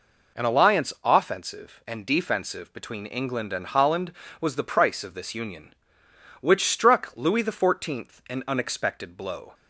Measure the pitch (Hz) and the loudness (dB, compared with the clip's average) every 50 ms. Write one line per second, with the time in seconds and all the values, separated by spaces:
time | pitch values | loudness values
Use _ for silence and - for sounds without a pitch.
0 | _ _ _ _ _ _ _ - 120 117 117 135 170 202 214 170 131 - - _ | _ _ _ _ _ _ _ -2 -2 2 4 6 6 6 6 4 0 -2 -10 _
1 | - 117 135 190 185 - 101 92 - - - - - - - - _ - 113 110 | 2 4 4 4 4 2 -8 -8 -8 -14 -14 -14 -16 -18 -20 -18 _ -10 -10 -8
2 | 98 95 139 170 180 - 117 98 90 - - 92 87 _ _ - - - 120 104 | -2 0 0 0 2 0 -2 -2 -2 -8 -10 -10 -12 _ _ -16 -12 -10 -8 -8
3 | 101 104 - 123 135 127 123 117 110 101 95 92 90 87 - 139 139 147 160 175 | -8 -8 -6 -6 -4 -4 -4 -6 -4 -4 -6 -6 -6 0 2 4 4 4 4 0
4 | 185 175 - - - - - - 160 156 123 135 123 - - 170 165 113 - - | -4 -6 -12 -16 -20 -20 -10 -4 -4 -4 -2 -4 -6 0 2 4 4 4 2 -4
5 | - 95 90 92 87 - - 113 113 107 90 78 76 - _ _ _ _ _ _ | -12 -10 -10 -12 -10 -10 -8 -8 -8 -8 -10 -14 -18 -20 _ _ _ _ _ _
6 | _ _ _ _ - - - - - 147 190 185 - - - - - 233 254 - | _ _ _ _ -20 -20 -20 -4 4 4 4 4 4 -2 -2 4 6 6 6 6
7 | - - - 113 123 160 208 233 220 214 - - 190 185 180 - - 175 143 120 | 2 -10 -12 -2 -2 0 0 2 -2 -2 -2 2 2 2 2 0 -4 -6 -6 -6
8 | - _ _ _ _ - 127 131 - - 135 127 120 - - - - 101 - _ | -8 _ _ _ _ -8 -8 -8 -4 -2 -2 -2 -2 -4 -6 -4 -4 -4 -4 _
9 | 98 87 87 98 98 95 87 73 - - - _ _ | -14 -14 -12 -10 -8 -8 -8 -8 -10 -18 -20 _ _